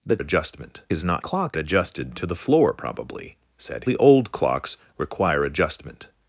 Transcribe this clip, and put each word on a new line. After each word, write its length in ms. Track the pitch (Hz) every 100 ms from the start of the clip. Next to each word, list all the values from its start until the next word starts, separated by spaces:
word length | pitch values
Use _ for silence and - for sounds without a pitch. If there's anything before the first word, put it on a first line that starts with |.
"The 120 | - 113
adjustment 640 | 73 87 - - - - _
is 120 | 82
not 220 | 87 85
clock 380 | - 185 185 80
adjusted 580 | 76 95 85 - 64 -
to 100 | 85
the 100 | 85
floor, 380 | - 156 113
probably," 640 | - 60 - - - - _ _ _
said 280 | - -
the 140 | - -
old 340 | 135 135 113
clocks 460 | - 65 67 - - _ -
require 460 | 76 - 92 73
adjustment. 680 | 71 78 78 - - - - _